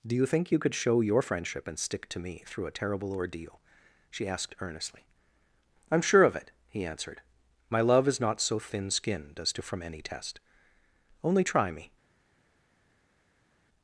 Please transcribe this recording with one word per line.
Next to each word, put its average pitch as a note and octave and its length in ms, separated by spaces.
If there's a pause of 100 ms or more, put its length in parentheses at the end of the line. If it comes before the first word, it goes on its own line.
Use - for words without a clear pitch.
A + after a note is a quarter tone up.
"Do A2+ 100
you C3 100
think E3 260
you D#3 60
could A2+ 160
show A#2 280
your A2 200
friendship F2 480
and D#2+ 100
stick - 320
to F2+ 120
me F2 260
through F#2 200
a - 120
terrible G2+ 340
ordeal?" F2 460 (500)
she G2+ 200
asked - 320
earnestly. - 460 (840)
"I'm E3 100
sure G3 220
of A2 140
it," - 160 (160)
he G2 160
answered. - 360 (480)
"My A2+ 120
love B2 260
is C3+ 140
not A2 180
so A2 220
thin G2 300
skinned D#2 500
as E2 100
to - 100
from F2+ 220
any D#2+ 180
test. - 380 (840)
Only F3+ 220
try A2 280
me!" D2+ 200 (1900)